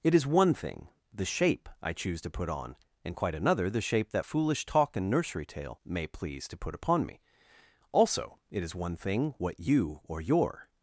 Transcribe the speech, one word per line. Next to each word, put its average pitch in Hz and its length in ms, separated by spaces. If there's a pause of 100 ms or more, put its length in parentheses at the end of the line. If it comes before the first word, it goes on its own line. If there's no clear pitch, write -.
It 165 120
is 147 100
one 170 300
thing - 320 (260)
the 98 120
shape - 440 (100)
I 82 140
choose 85 280
to 78 100
put 85 180
on, 65 260 (300)
and 85 100
quite 85 200
another 95 340
the 110 120
shape 110 300
that - 140
foolish 151 420
talk - 300
and 95 160
nursery 123 340
tale 67 400
may 85 220
please 71 420
to - 80
put 80 160
upon 160 320
me. - 140 (720)
Also, - 480 (100)
it 98 140
is 80 100
one 87 220
thing 117 440
what 87 200
you 87 460
or 80 160
your 131 480 (140)